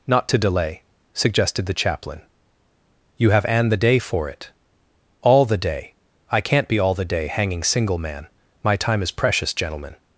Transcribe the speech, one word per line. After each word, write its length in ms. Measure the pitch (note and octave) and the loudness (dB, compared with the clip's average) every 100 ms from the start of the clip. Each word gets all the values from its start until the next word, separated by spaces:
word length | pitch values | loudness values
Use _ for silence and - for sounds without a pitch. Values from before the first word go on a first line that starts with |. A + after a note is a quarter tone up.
| - | 2
"Not 220 | B2+ - | 0 2
to 80 | B2+ | 0
delay," 460 | G#2 F2+ D#2+ - _ _ _ | 2 0 -2 -6 _ _ _
suggested 520 | - A#2+ G#2+ F#2+ - F#2+ | -2 0 2 0 -2 -6
the 80 | |
chaplain. 480 | F#2+ F#2+ D#2 - C#2+ _ _ _ _ _ _ _ _ _ _ | -2 -2 -4 -10 -14 _ _ _ _ _ _ _ _ _ _
"You 140 | A2+ | 4
have 140 | G#2 | 4
an 240 | G2+ A2+ A#2 | 2 0 2
the 80 | G#2+ | 2
day 220 | A#2 B2+ | 4 2
for 300 | - F2+ D2 | 0 -4 -4
it." 220 | - - _ _ _ _ _ _ _ | -10 -20 _ _ _ _ _ _ _
"All 240 | A#2+ C3+ | 4 6
the 120 | B2 G#2 | 4 0
day! 380 | F2 C#2+ - _ _ _ _ | 0 -4 -10 _ _ _ _
I 100 | A2 | -2
can't 260 | - C#3+ - | 2 0 2
be 120 | G#2+ | 0
all 160 | F#2+ | 0
the 100 | F#2 | 0
day 220 | F2+ F2 D#2 | -2 -4 -4
hanging 360 | - G2+ F2 | -4 -4 -2
single 340 | - B2 G#2+ F2 | -2 -2 0 -2
man. 300 | D#2+ D2 D2+ _ _ _ | -6 -10 -14 _ _ _
My 140 | G#2+ G2+ | -2 0
time 240 | - A2 | 0 -2
is 100 | F2+ | -2
precious, 420 | - B2 - - | -2 -2 0 -4
gentlemen." 420 | - D#2+ D#2 C#2+ - _ | -4 -6 -8 -12 -16 _